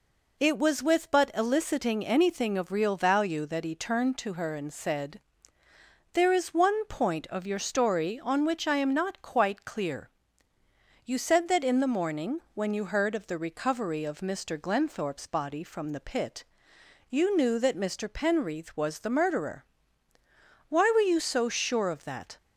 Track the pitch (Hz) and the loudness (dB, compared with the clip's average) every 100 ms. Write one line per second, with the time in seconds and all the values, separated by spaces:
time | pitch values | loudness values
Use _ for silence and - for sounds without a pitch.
0 | _ _ _ _ 302 233 302 269 262 330 | _ _ _ _ 2 4 2 2 2 2
1 | - 285 277 - 226 285 - 285 240 214 | 4 2 2 0 2 0 0 -2 -2 -2
2 | 165 254 359 - 226 190 175 202 214 196 | 2 4 4 2 -2 -2 -2 0 0 2
3 | 185 202 202 156 151 165 165 160 - 233 | 4 4 2 -2 -4 -4 -4 -8 -2 0
4 | 254 254 220 170 160 151 147 - 185 147 | 0 -2 -8 -4 -4 -4 -8 -6 -4 -4
5 | 143 - _ _ - _ _ - - _ | -4 -12 _ _ -20 _ _ -20 -20 _
6 | _ 339 359 370 - 330 370 427 427 - | _ 2 4 4 2 4 4 4 -4 -2
7 | 220 160 - 190 190 196 - 262 233 180 | -2 -2 -6 -8 -6 -6 -2 2 2 2
8 | 160 247 - 277 302 330 311 285 269 277 | 0 -4 -2 0 0 0 0 0 2 0
9 | 370 - - 247 202 202 - - 180 127 | -2 -6 -2 2 2 0 -10 -4 -4 -4
10 | - _ _ _ _ _ _ _ _ _ | -10 _ _ _ _ _ _ _ _ _
11 | - 254 - 330 339 359 262 254 269 220 | -6 -6 2 2 4 2 4 2 2 0
12 | 165 151 170 320 _ - 208 208 196 208 | -2 -2 -4 -6 _ -4 -2 -2 -2 0
13 | 202 214 - 170 165 - 262 247 190 156 | 0 -2 -6 -4 -4 -4 -4 -2 -2 -2
14 | 151 147 190 190 - 160 170 226 302 - | -4 -4 -6 -6 -6 -6 -2 0 0 -2
15 | 147 139 - 160 143 147 175 - 151 147 | -6 -6 -4 -4 -4 -8 -10 -8 -6 -8
16 | - 254 123 - - _ _ - - _ | -6 -4 -4 -8 -20 _ _ -20 -20 _
17 | _ 254 370 381 247 233 254 185 202 - | _ 0 2 2 2 2 0 0 -4 -4
18 | 214 - 311 339 190 156 165 - 151 156 | -10 -2 2 2 0 -6 -8 -2 -2 -2
19 | 220 262 359 277 143 - _ _ _ _ | -2 0 2 0 -4 -8 _ _ _ _
20 | _ _ _ _ _ _ _ 320 415 453 | _ _ _ _ _ _ _ 2 4 4
21 | 403 330 - 254 233 - - 240 190 156 | 4 2 0 0 0 -2 -2 0 0 -4
22 | - 135 - - _ | -8 -10 -10 -20 _